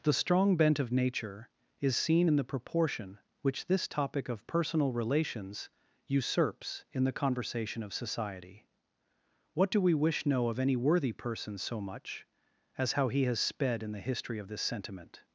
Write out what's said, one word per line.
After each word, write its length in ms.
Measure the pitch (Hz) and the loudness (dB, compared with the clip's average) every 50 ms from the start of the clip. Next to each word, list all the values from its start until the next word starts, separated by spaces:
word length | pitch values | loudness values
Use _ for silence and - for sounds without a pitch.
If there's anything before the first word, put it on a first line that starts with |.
| - | 2
The 100 | 156 139 | 2 0
strong 440 | - - - 180 185 196 202 190 | 2 2 2 2 4 4 4 4
bent 220 | 151 156 151 151 - | 6 6 4 6 2
of 120 | 131 113 | 2 2
nature 580 | 120 127 127 127 - - 110 104 98 104 117 _ _ _ _ _ _ _ | 2 2 2 2 0 -2 -8 -8 -10 -12 -16 _ _ _ _ _ _ _
is 160 | 143 135 127 | 0 0 0
seen 320 | - - - 160 170 175 | 0 2 4 4 4 6
in 120 | 170 151 | 6 4
the 80 | 143 131 | 2 2
proportion 720 | - - 123 _ - - 165 165 147 - - 104 95 98 - _ _ _ _ | 0 -4 -6 _ -2 0 0 0 0 0 -6 -10 -12 -12 -16 _ _ _ _
which 240 | - 139 131 - - | 0 0 0 0 -2
this 240 | - 185 185 - - | 0 0 0 0 -2
topic 400 | - - 139 131 - 147 127 - | -2 -2 -2 0 -2 -4 -2 -2
of 180 | 120 107 _ | -6 -6 _
personal 460 | - - 170 160 - - 160 143 135 | -2 -2 -2 -2 2 0 2 2 2
relations 800 | 123 120 113 113 135 156 160 - - 113 98 95 101 - - - _ _ _ _ _ _ _ | 0 0 0 2 2 2 0 0 -4 -8 -8 -8 -8 -10 -12 -14 _ _ _ _ _ _ _
usurps 800 | - 135 139 123 - - 180 156 113 - _ - - - - - _ | 0 0 0 0 2 2 2 2 2 0 _ -12 -12 -12 -12 -16 _
in 140 | - 131 131 | -2 0 0
the 80 | 131 127 | 0 0
conversation 680 | - 143 135 127 123 113 - - 120 110 104 - 117 | 0 0 0 0 -2 -4 -4 -4 -4 -4 -4 -4 -8
of 120 | 107 101 - | -8 -6 -6
society. 720 | - 120 110 - - 110 101 98 92 90 92 98 104 _ _ _ _ _ _ _ _ _ _ _ _ _ _ _ _ _ _ _ | -8 -6 -6 -4 -4 -4 -4 -6 -10 -12 -16 -18 -20 _ _ _ _ _ _ _ _ _ _ _ _ _ _ _ _ _ _ _
What 180 | 151 190 190 | 0 2 2
do 80 | - 208 | 4 4
we 140 | 185 180 165 | 4 4 4
wish 320 | 143 147 165 156 - - | 4 4 2 2 2 2
know 240 | 143 139 127 120 117 | 2 2 4 2 0
of 100 | 113 120 | 0 0
any 160 | 131 135 131 | 2 2 2
worthy 380 | 120 120 143 170 175 143 123 104 | 2 4 4 4 4 2 0 -4
person 420 | - - 123 113 - - 113 104 | -4 -6 -6 -6 -4 -6 -8 -8
so 240 | 92 - - 120 110 | -8 -6 -6 -4 -4
much, 460 | 101 95 98 123 _ - - - - _ _ _ _ _ _ _ _ _ _ | -4 -6 -8 -10 _ -12 -12 -12 -14 _ _ _ _ _ _ _ _ _ _
as 140 | - 131 123 | -2 -2 0
how 160 | - 147 135 | 2 0 0
he 160 | 120 120 139 131 | 2 2 2 2
has 160 | 123 120 113 | 2 0 -2
sped 420 | - - - _ 139 127 120 110 | -4 -6 -2 _ 0 0 0 -2
in 100 | 110 104 | -4 -6
the 120 | 107 104 - | -6 -6 -4
history 340 | 127 127 - - - 117 | -4 -4 -4 -4 -6 -6
of 120 | 107 101 95 | -6 -6 -6
this 100 | 107 98 | -6 -6
sentiment? 600 | - - 123 110 - - 101 90 82 82 - - _ _ | -4 -4 -4 -6 -6 -8 -10 -12 -12 -16 -20 -20 _ _